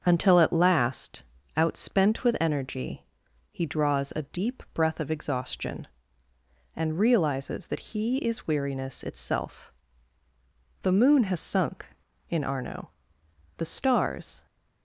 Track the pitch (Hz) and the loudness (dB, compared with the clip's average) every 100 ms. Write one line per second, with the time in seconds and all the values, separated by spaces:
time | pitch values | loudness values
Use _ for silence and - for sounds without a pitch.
0 | - 175 196 180 156 151 180 160 120 - | 4 4 6 6 6 4 4 2 0 -4
1 | - - - - _ - 165 - - 202 | -12 -14 -18 -20 _ 0 0 -2 -2 2
2 | 196 220 240 233 165 147 135 131 127 - | 2 2 0 2 0 0 -4 -6 -6 -8
3 | _ _ _ _ _ - 160 156 147 139 | _ _ _ _ _ -6 -2 0 2 2
4 | 139 - 143 - 214 - - - 160 - | -2 -6 -6 -2 -4 -4 -10 0 0 0
5 | 147 156 - 127 131 - - - 143 _ | -4 -4 -2 -4 -4 -8 -6 -8 -12 _
6 | _ _ _ _ _ _ _ - 160 156 | _ _ _ _ _ _ _ -4 -2 2
7 | 226 233 156 135 - - - 151 - 208 | 4 4 2 -2 -4 -8 -6 -8 -6 -4
8 | 220 262 226 226 - 151 139 135 135 - | -2 -2 -2 -4 -2 -2 -2 -4 -6 -6
9 | - - - - - - - _ _ _ | -10 -10 -4 -4 -4 -12 -20 _ _ _
10 | _ _ _ _ _ _ _ _ 190 190 | _ _ _ _ _ _ _ _ 2 4
11 | 262 294 196 180 - 190 156 - - _ | 6 6 4 -2 0 0 0 -4 -20 _
12 | _ _ _ 165 - 135 123 - - _ | _ _ _ -2 -2 -4 -4 -8 -12 _
13 | _ _ _ _ _ - 160 - 262 233 | _ _ _ _ _ -6 -4 -2 0 2
14 | 123 69 - - _ _ _ _ | 0 -4 -8 -10 _ _ _ _